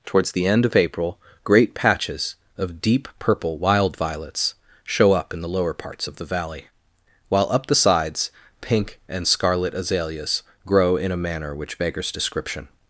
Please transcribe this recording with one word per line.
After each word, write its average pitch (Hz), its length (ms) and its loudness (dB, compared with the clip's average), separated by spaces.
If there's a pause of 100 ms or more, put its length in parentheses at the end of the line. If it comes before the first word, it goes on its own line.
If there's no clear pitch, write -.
Towards - 280 0
the 90 140 0
end 110 180 4
of 113 100 -2
April 87 440 0 (240)
great 104 320 4
patches - 600 -2 (220)
of 87 240 -6
deep 127 260 2 (120)
purple 82 380 0
wild 95 380 2
violets 80 600 -4 (280)
show 101 300 4
up 85 200 0
in 85 80 -8
the 85 80 -6
lower 87 240 -2
parts - 360 -12
of 73 100 -14
the 85 80 -10
valley, 80 440 -6 (600)
while 98 220 4
up 135 160 0
the - 80 2
sides 80 580 2 (300)
pink - 380 -2 (100)
and 87 180 -4
scarlet 90 480 0
azaleas 80 680 -4 (220)
grow 92 320 4
in 92 140 -2
a 90 60 -2
manner 80 380 -4
which 76 240 -10
beggars 82 340 -4
description. - 560 -6 (220)